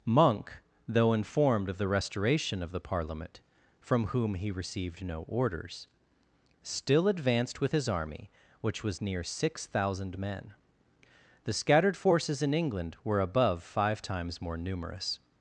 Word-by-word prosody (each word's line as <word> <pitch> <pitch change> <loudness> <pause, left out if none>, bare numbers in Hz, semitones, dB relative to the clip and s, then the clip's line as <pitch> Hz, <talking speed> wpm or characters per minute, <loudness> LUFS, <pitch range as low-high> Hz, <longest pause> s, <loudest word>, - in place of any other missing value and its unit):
Monk, 125 -1 +5 0.4
though 115 0 +5
informed 110 -1 +2
of 95 - -5
the 100 - -1
restoration 100 - +1
of 85 +1 -9
the 90 - -4
parliament, 80 -3 -6 0.4
from 120 -4 +1
whom 115 -5 0
he 100 +3 -4
received 95 -1 -6
no 80 -3 -7
orders, - - -3 0.7
still 155 +8 +3
advanced 125 - +1
with 140 +1 0
his 150 -6 +1
army, 80 -8 -4 0.3
which - - -3
was 105 -4 -3
near 95 -4 -3
six 155 - -2
thousand 95 -2 -2
men: 100 +2 -7 0.9
the - - -2
scattered 175 +6 +5
forces 170 -6 +3
in 145 -1 +2
England 110 - -1
were 105 -2 +1
above 95 -2 +2
five 105 +3 0
times 85 -4 -6
more 85 -2 -6
numerous. 90 +2 -4
100 Hz, 145 wpm, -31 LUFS, 90-130 Hz, 0.9 s, Monk